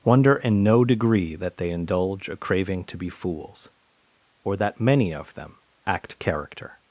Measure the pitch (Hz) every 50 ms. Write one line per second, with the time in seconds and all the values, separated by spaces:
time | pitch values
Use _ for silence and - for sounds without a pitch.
0 | _ 117 120 135 135 135 143 - - 120 107 101 101 107 110 120 123 120 123 110
1 | 117 113 113 101 87 80 78 82 92 90 - - 90 85 85 85 85 82 90 90
2 | 92 95 98 95 - - - - - - 98 92 95 95 95 90 87 - - 87
3 | 90 87 - - - 92 82 76 - - - - - - _ _ _ _ _ _
4 | _ _ _ _ _ _ _ _ _ 98 98 95 104 101 - - 110 123 139 143
5 | 113 87 78 71 69 - - - 76 76 - _ _ _ _ _ _ - 95 92
6 | - - - _ - 101 82 76 73 - - - - - - _ _ _